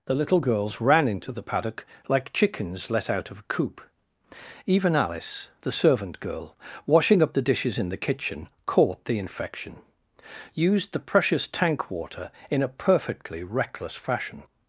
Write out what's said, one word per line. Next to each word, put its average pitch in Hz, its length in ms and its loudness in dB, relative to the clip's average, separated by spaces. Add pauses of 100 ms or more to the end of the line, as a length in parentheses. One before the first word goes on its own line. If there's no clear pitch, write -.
The 135 100 0
little 151 240 4
girls 107 420 0
ran 143 260 6
into 101 240 -2
the 110 120 -8
paddock - 420 -4 (240)
like 135 240 0
chickens 92 560 -2
let 113 200 0
out 98 220 -2
of 98 80 -12
a - 40 -20
coop. - 380 -4 (840)
Even 185 300 4
Alice, 85 540 -2 (120)
the 131 100 -2
servant 107 480 2
girl, 80 360 -8 (300)
washing 160 360 6
up 151 140 2
the 135 80 2
dishes 127 360 0
in 92 120 -2
the 95 80 -6
kitchen, 87 500 -4 (180)
caught - 400 2
the 113 140 -2
infection - 580 -10 (760)
used 180 380 2
the - 80 -4
precious - 480 2
tank - 420 -2
water 87 420 -8 (180)
in 139 120 0
a 131 60 0
perfectly - 760 -2
reckless 95 520 -6
fashion. 92 480 -6 (240)